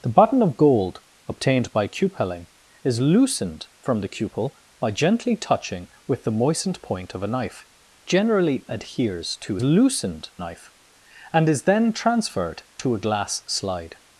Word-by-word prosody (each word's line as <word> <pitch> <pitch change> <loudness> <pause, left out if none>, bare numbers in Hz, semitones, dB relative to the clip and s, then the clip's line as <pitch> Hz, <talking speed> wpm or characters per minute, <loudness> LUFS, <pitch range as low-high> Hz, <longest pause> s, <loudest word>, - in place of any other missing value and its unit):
The 125 - -2
button 225 - +7
of 175 - +2
gold 120 - +4 0.3
obtained 130 -3 0
by 105 -2 +1
cupelling 95 - -3 0.4
is 125 -4 0
loosened 155 - +2
from - - -1
the - - -5
cupel - - -5 0.2
by - - 0
gently 220 - +2
touching 95 - -3 0.2
with - - -2
the - - -1
moistened 155 - 0
point 90 -1 -7
of 90 - -9
a 100 - -3
knife; 125 -1 -5 0.4
generally 185 - +2
adheres 100 -10 -4
to - - -6
loosened 155 - +2
knife, - - -12 0.6
and 160 -1 +5
is 145 -6 +1
then 220 +4 +4
transferred 220 - -1 0.2
to 125 - -1
a 110 - -3
glass 105 -2 -2
slide. 90 -4 -4
130 Hz, 150 wpm, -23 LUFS, -, 0.6 s, button